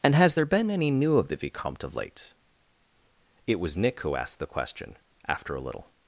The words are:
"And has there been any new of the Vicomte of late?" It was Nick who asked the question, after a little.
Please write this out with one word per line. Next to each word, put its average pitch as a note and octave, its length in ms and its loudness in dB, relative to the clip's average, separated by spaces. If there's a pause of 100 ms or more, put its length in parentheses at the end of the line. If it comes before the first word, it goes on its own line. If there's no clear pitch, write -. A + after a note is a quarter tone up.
"And C#3+ 120 6
has F3 200 6
there D#3 120 2
been G#3 260 2
any E3 200 2
new C#3+ 260 4
of D#2+ 120 2
the D2 80 -4
Vicomte C#2 460 -8
of B1 120 -8
late?" - 400 -10 (1120)
It A2 120 0
was D#2+ 180 -2
Nick A#2 240 0
who C#2+ 140 -2
asked - 240 -6
the D2+ 80 -6
question, - 500 -8 (300)
after - 280 -4
a C2 60 -6
little. B1 280 -10 (180)